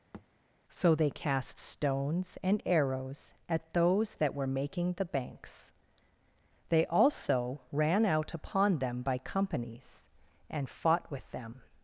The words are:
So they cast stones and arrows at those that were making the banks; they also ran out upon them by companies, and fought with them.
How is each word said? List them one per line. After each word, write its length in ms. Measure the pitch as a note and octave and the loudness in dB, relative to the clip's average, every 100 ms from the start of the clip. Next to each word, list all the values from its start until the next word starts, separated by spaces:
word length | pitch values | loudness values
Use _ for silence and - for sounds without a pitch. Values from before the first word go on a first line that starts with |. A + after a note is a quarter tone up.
| _ - _ _ _ _ _ | _ -20 _ _ _ _ _
So 260 | - F3 | 2 4
they 140 | D#3 D3+ | 4 2
cast 500 | - D#3 C#3 - - | 0 -2 0 -2 -4
stones 800 | - - C#3+ C3+ C#3 E3+ F#3 - | -6 -2 0 0 0 -2 -4 -4
and 180 | F#3 G#3 | 0 0
arrows 680 | - E3+ C#3 C3 C3 C#3 - - - | 2 2 2 0 -6 -8 -12 -14 -4
at 260 | E3 _ | -4 _
those 420 | F3 E3+ G3 A3 | 2 4 4 0
that 200 | - D3 | 0 -2
were 120 | C#3+ C3+ | 0 -2
making 460 | C3+ C#3+ - F3 | 0 -2 -2 -2
the 120 | F3+ | -2
banks; 640 | F3+ - C3 - - - - _ _ _ _ _ _ _ _ _ _ | -2 -2 -4 -12 -14 -14 -16 _ _ _ _ _ _ _ _ _ _
they 160 | D#3+ - | 2 4
also 760 | E3+ C4+ - - B2+ B2 C#3 _ | 4 4 2 0 0 0 -6 _
ran 360 | C#3+ D3+ G3 A3 | 0 2 4 4
out 260 | D#3 D3+ | 2 0
upon 460 | D#3 - G3 G3+ D#3+ | -6 -4 0 2 2
them 240 | B2+ B2 | 0 -2
by 160 | B2+ B2+ | -2 -2
companies, 920 | - G3 G3 C3+ A#2+ A#2 - - - - - _ - | -2 -2 0 -2 -4 -10 -10 -10 -12 -20 -20 _ -8
and 180 | D#3 C3+ | -4 -4
fought 440 | - E3 E3+ - | 0 2 2 0
with 200 | C#3+ - | -10 -8
them. 280 | - A2+ A#2 - - | -10 -10 -14 -20 -20